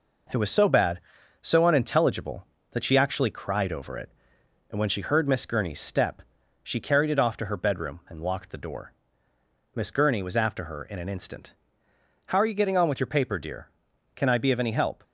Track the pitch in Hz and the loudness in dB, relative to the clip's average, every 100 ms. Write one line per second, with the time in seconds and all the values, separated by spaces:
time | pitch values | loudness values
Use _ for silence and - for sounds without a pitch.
0 | _ _ - 123 104 - 202 131 90 85 | _ _ -6 0 2 4 4 4 2 -2
1 | _ - _ _ - 165 170 151 - 160 | _ -20 _ _ 2 4 6 4 4 2
2 | 160 - 78 60 - _ _ 120 - 131 | 2 0 -8 -10 -14 _ _ -6 2 4
3 | 139 - 123 - - 101 95 76 67 60 | 4 0 -2 -2 -4 -2 0 -4 -6 -10
4 | - _ _ _ _ _ _ 104 104 - | -10 _ _ _ _ _ _ -4 -2 -2
5 | 92 151 143 131 - 113 90 73 - - | 0 0 2 0 0 -2 -2 -4 -2 0
6 | 104 - - _ _ _ - 120 - 147 | 0 -2 -20 _ _ _ -8 -6 0 2
7 | 151 139 120 - 98 101 104 90 76 80 | 2 2 0 -2 -6 -2 -2 -2 -6 -8
8 | - 82 85 92 - 76 80 64 - _ | -14 -6 -4 -4 -8 -12 -10 -10 -14 _
9 | _ _ _ _ _ _ _ 120 104 - | _ _ _ _ _ _ _ -6 -2 2
10 | 147 113 92 107 110 - 80 76 - 98 | 2 2 0 0 -2 -4 -10 -10 -8 -8
11 | 87 95 - - - _ _ _ _ _ | -6 -6 -6 -10 -14 _ _ _ _ _
12 | _ _ - 185 220 202 196 185 170 139 | _ _ -2 0 0 0 2 2 2 0
13 | 127 151 131 92 76 60 - _ _ _ | 0 0 0 -4 -6 -10 -14 _ _ _
14 | _ - 131 120 131 120 120 120 101 - | _ -2 0 2 2 0 0 0 -2 -4
15 | _ | _